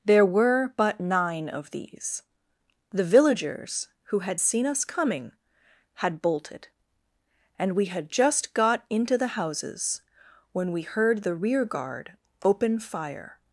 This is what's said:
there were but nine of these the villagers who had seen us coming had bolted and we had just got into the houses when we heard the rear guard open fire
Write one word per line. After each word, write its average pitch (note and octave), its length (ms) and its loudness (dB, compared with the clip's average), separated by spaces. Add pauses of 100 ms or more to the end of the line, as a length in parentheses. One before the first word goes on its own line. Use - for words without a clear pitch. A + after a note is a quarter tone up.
there G#3 220 8
were B3 520 2
but G#3+ 220 2
nine F3 480 -2
of D3 240 -8
these - 520 -10 (680)
the G3 140 -2
villagers G3+ 840 2 (180)
who G#3 140 -2
had F3+ 220 -4
seen A#3 260 0
us C#4 200 -2
coming F#3 480 -4 (640)
had F3 260 -4
bolted - 480 -4 (920)
and F#3 160 -2
we G3 120 2
had F3 220 -8
just - 440 0
got A3+ 360 2
into A#3 280 0
the B3 180 -2
houses - 680 -6 (520)
when F3+ 180 -2
we E3+ 120 -4
heard A3 400 0
the F3 120 -2
rear A#3+ 300 0
guard C3 480 -8 (300)
open A3+ 360 2
fire D#3 600 -10 (140)